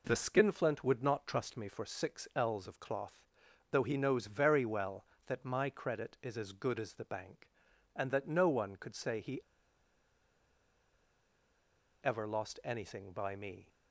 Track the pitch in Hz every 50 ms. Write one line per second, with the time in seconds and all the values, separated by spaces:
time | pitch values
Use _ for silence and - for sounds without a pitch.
0 | _ - 120 - - - - 165 214 202 - - 170 156 147 - - 131 135 113
1 | 131 143 143 139 _ - - 123 - - - 123 107 101 - - 107 - - -
2 | - 151 _ - - - _ 139 123 113 110 101 92 98 - _ - - 110 101
3 | 101 101 - - _ _ _ _ _ _ _ _ _ _ - 139 120 113 147 135
4 | 135 139 131 123 104 104 104 123 143 151 151 143 127 110 110 104 98 95 98 98
5 | - _ _ _ _ - 131 127 - 131 127 131 139 139 - - - 135 117 104
6 | 113 - - _ - 127 107 117 107 95 98 98 - 131 120 113 110 95 - -
7 | 110 _ 104 95 92 92 110 _ - _ _ _ _ _ _ _ _ _ _ -
8 | 139 131 135 135 135 - 151 175 185 175 139 120 104 98 98 - - - - -
9 | - 135 117 110 - - 127 - - _ _ _ _ _ _ _ _ _ _ _
10 | _ _ _ _ _ _ _ _ _ _ _ _ _ _ _ _ _ _ _ _
11 | _ _ _ _ _ _ _ _ _ _ _ _ _ _ _ _ _ _ _ _
12 | - 139 117 110 107 107 107 107 107 - - - - 127 117 113 98 - - 101
13 | 98 98 87 107 101 98 98 101 104 101 92 95 92 _ _ _ _ _